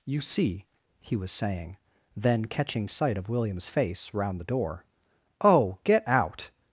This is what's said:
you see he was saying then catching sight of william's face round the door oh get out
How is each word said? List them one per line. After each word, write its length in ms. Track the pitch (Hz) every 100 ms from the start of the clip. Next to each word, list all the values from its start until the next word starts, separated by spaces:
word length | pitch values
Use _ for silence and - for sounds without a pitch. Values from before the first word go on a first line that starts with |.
you 160 | - 143
see 440 | - - 143 90 - _ _ _
he 160 | -
was 160 | 110 92
saying 460 | - 110 90 87 95 _ _ _
then 300 | - 117 117
catching 440 | 110 - 143 117 101
sight 300 | - 147 98
of 100 | 98
william's 400 | 120 113 92 -
face 440 | - 101 85 -
round 240 | 104 101 90
the 60 |
door 400 | 87 131 87 80 _ _ _ _ _ _
oh 380 | 208 170 98 92
get 240 | - 220 -
out 440 | 127 82 - - _ _